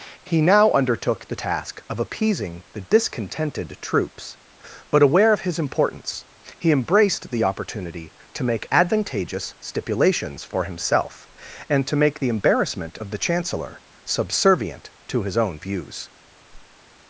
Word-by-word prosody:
He 165 Hz, -3 st, +1 dB
now 205 Hz, +6 st, +7 dB
undertook 125 Hz, -4 st, 0 dB
the -, -, -6 dB
task -, -, -5 dB
of -, -, -6 dB
appeasing 105 Hz, -, -2 dB
the 105 Hz, -, -10 dB
discontented 155 Hz, -, -1 dB
troops; -, -, -3 dB, 0.6 s
but, 150 Hz, 0 st, +6 dB
aware 190 Hz, +10 st, +7 dB
of 210 Hz, -, +2 dB
his 180 Hz, -3 st, -3 dB
importance, 145 Hz, -5 st, -2 dB, 0.3 s
he 165 Hz, -2 st, +1 dB
embraced 185 Hz, -, +3 dB
the 115 Hz, -2 st, -1 dB
opportunity 90 Hz, -4 st, -4 dB, 0.2 s
to -, -, -4 dB
make 115 Hz, -3 st, -2 dB
advantageous 175 Hz, -, +1 dB
stipulations 70 Hz, -2 st, -1 dB
for -, -, -3 dB
himself, -, -, -2 dB, 0.4 s
and 135 Hz, -2 st, +1 dB
to 150 Hz, -, -1 dB
make 150 Hz, 0 st, +3 dB
the 130 Hz, -, 0 dB
embarrassment 100 Hz, -6 st, 0 dB
of 105 Hz, -3 st, -10 dB
the 105 Hz, -, -5 dB
chancellor 170 Hz, -, -3 dB, 0.2 s
subservient -, -, +1 dB, 0.2 s
to -, -, -2 dB
his 100 Hz, +2 st, -5 dB
own 100 Hz, -10 st, 0 dB
views. 95 Hz, -1 st, -7 dB
135 Hz, 135 wpm, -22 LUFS, -, 0.6 s, now